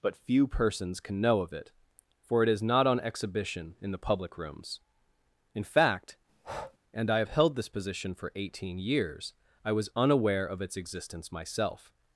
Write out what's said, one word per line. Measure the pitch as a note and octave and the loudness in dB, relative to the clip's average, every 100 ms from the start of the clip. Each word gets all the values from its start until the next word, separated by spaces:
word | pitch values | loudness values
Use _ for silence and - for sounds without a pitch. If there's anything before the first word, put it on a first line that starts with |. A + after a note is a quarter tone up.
But | G#2 | -4
few | - - B2+ C#3 | -6 2 4 4
persons | - A2 - F2+ F2+ | 2 0 0 -6 -6
can | - G2 | -6 0
know | A#2 A2 | 4 4
of | F2 | 0
it, | D#2 - _ _ _ _ _ | -8 -12 _ _ _ _ _
for | _ A#2 | _ 4
it | A2+ | 4
is | G#2 | 4
not | A2 B2 C3+ | 4 4 6
on | B2 | 4
exhibition | A2+ - G#2 G2 F#2+ F2+ E2 - | 0 -6 -4 -4 -6 -8 -10 -10
in | G2 | -8
the | F#2 | -6
public | - G2 F2+ - | 0 0 -2 -8
rooms. | D#2 - - - _ _ _ _ _ _ _ | -10 -10 -14 -16 _ _ _ _ _ _ _
In | G#2+ | -8
fact, | G2+ D3 D#3 F#2 - - _ _ - - - _ _ | 0 4 4 2 -8 -20 _ _ -12 -12 -12 _ _
and | A2+ A2+ | -4 0
I | A2 | 0
have | G#2+ | 2
held | D3+ E3 | 4 4
this | C3 - | 2 -6
position | G#2 G2 F#2+ F#2+ | -6 -6 -6 -6
for | F2+ F2 | -6 -8
eighteen | G2 G2 - F#2+ F2+ | -6 -8 -8 -8 -6
years, | G2 C#3+ F2+ - - _ _ _ | -2 0 0 -6 -14 _ _ _
I | G#2+ | 0
was | G#2+ G2+ | 0 0
unaware | - C3 C#3+ G#2+ G2 | 2 4 6 4 2
of | F#2+ F#2 | -2 -4
its | F#2+ G2 | -6 -6
existence | E2+ F#2 - E2+ - | -8 -10 -10 -12 -10
myself. | E2+ D#2+ - G#2 - - _ _ | -10 -8 -2 -2 -4 -20 _ _